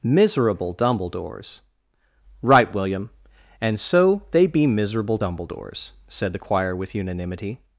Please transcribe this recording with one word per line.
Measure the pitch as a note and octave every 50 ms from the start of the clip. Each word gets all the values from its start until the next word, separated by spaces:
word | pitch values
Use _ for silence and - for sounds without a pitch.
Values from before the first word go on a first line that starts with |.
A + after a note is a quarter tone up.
| -
"Miserable | A#2+ C3+ F3+ G#3+ G#3 - C#3+ A#2+ A2 G2+ F2 F#2 F2 F2+
dumbledores!" | - A#2+ B2 B2 G2+ F2+ F2 - F2+ F2 E2+ A1+ G1+ - - - - _ _ _ _ _ _ _ _ _ _ _ _ _ - - -
"Right, | - A#2+ C3+ B2+ A2+ - -
William, | G2+ G2 F#2+ G2 F#2+ G2+ A#2+ _ _ _ _ _ _ _ _ _ _
and | A2+ A2+ G#2+
so | G#2 - - - F3 F#3 F#3+ G3+ G3 - -
they | - E3 F3+
be | F3 D3+ D#3 D3+
miserable | C#3 G#2+ G#2+ G#2 G2+ G#2+ A2+ G#2+ G#2 A2
dumbledores!" | G#2+ G#2 F2+ F2 E2 E2+ - - - - - - - - - - - _
said | _ - - A2 F#2+ F2+
the | G2
choir | - - G#2 F#2+ F#2+ F#2 F#2
with | F#2 F#2+ - -
unanimity. | G#2 F#2+ F#2 F2+ F2+ F2 F2+ F2+ F2+ G2+ G2 B2 - _ _ _